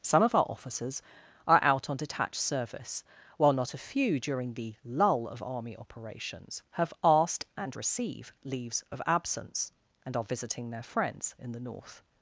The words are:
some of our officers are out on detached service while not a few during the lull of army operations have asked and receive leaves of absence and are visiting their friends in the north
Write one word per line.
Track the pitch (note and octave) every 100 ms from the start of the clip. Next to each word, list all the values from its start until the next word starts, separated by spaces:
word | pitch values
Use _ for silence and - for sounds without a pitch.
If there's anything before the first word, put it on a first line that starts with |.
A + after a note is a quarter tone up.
some | - D#3
of | A3
our | G3+ -
officers | - B2+ - B2 C3+ - - - _ -
are | E3
out | C#3+ C3+ -
on | C3+
detached | D3+ - G#2+ -
service | - C#3 A#2 - - - _ - - -
while | D3
not | C3+ B2
a | C3+
few | - C4+ C4 C#3
during | D3+ C3 B2
the | A#2 A2+ A2
lull | A#2+ C3 G3+ C3 A#2
of | A#2+
army | B2 B2+ A#2 G2+
operations | A2 - A2+ A2 - - - - _
have | - E3 -
asked | E3+ D#3 E3+ - - -
and | E3 A2+
receive | - - A#3 A2+ A#2 _
leaves | C#3 C3 A#2 - -
of | B2 -
absence | E3+ - - G#2+ - - _ _ _ -
and | B2
are |
visiting | A2 B2 A#2 - A#2+
their | A#2
friends | - A3+ D#3 - - -
in | B2
the | A#2
north | B2 G#2 - - _ _